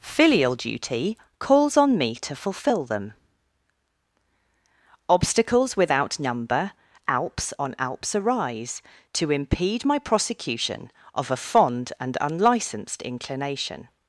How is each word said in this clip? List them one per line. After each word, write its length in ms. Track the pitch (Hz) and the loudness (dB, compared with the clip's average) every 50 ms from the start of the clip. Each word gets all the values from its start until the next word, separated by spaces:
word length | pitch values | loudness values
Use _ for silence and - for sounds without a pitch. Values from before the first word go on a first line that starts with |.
Filial 540 | - - - - 311 330 277 180 131 123 127 | -16 -4 4 6 6 6 6 6 4 2 0
duty 600 | 123 - - 113 120 - - 131 117 143 202 220 _ - _ _ | -2 -6 -8 -8 -8 -6 -4 -4 -2 -2 -2 -4 _ -14 _ _
calls 400 | _ - - 269 285 294 294 - | _ 2 4 6 6 6 4 4
on 180 | 294 285 285 254 | 4 6 6 4
me 200 | 180 131 - - | 2 2 0 -2
to 200 | - - - - | -6 -10 -10 -10
fulfil 500 | - - 202 190 - - - 240 185 139 | -6 -6 -8 -8 -2 0 0 0 0 0
them. 280 | 117 110 104 98 107 107 _ _ _ _ _ _ _ _ _ _ _ _ _ _ _ _ _ _ _ _ _ _ _ _ _ _ _ _ _ _ _ _ _ _ _ - _ _ | -2 -4 -4 -4 -8 -12 _ _ _ _ _ _ _ _ _ _ _ _ _ _ _ _ _ _ _ _ _ _ _ _ _ _ _ _ _ _ _ _ _ _ _ -20 _ _
Obstacles 680 | - 170 180 - - - 233 226 - 240 240 262 254 - | 2 4 4 4 2 2 2 2 4 2 2 2 2 2
without 420 | 196 180 151 143 135 143 - - - | 0 2 4 4 2 2 0 -2 -4
number, 520 | 147 127 120 120 117 113 123 143 180 196 - _ _ _ _ - _ | -2 -2 -2 -4 -2 0 0 0 0 -4 -8 _ _ _ _ -8 _
Alps 460 | - 131 123 160 - _ - - - - - | -2 0 0 -2 -4 _ -8 -10 -8 -6 -6
on 160 | 139 135 - | -6 -6 -4
Alps 380 | - 131 127 131 - - - - | -4 -6 -6 -6 -8 -8 -4 -4
arise, 680 | 208 196 226 254 240 170 123 120 110 117 123 - - _ - - - _ _ - | -2 0 0 0 0 -2 -4 -6 -8 -10 -10 -12 -14 _ -20 -20 -20 _ _ -4
to 180 | - 170 147 | -4 0 0
impede 540 | 147 143 143 - - - 180 190 220 240 - | 0 0 2 -2 0 0 0 -2 -2 0 0
my 160 | 277 294 285 | 0 0 0
prosecution 880 | - - 226 208 - - 240 - - - 117 117 - - 104 - - - _ _ - - _ | 0 0 0 0 0 -2 -6 -8 -6 -6 -6 -4 -4 -6 -6 -8 -12 -18 _ _ -20 -8 _
of 160 | - 135 - | -6 -2 -2
a 60 | 131 | -2
fond 560 | 127 - - - 233 185 131 120 123 123 - - _ | -4 -4 4 4 6 6 6 2 -4 -6 -8 -8 _
and 160 | 127 127 127 - | -6 -6 -2 -2
unlicensed 800 | - 147 160 170 202 233 247 233 - - - 107 98 - - - | -2 -2 0 2 4 4 4 2 -2 -6 -8 -10 -10 -12 -12 -10
inclination. 880 | - 127 123 120 - - 135 135 139 143 139 135 - - 78 - - - _ _ _ | -10 -10 -10 -10 -8 -8 -6 -6 -4 -6 -6 -6 -8 -8 -10 -12 -16 -20 _ _ _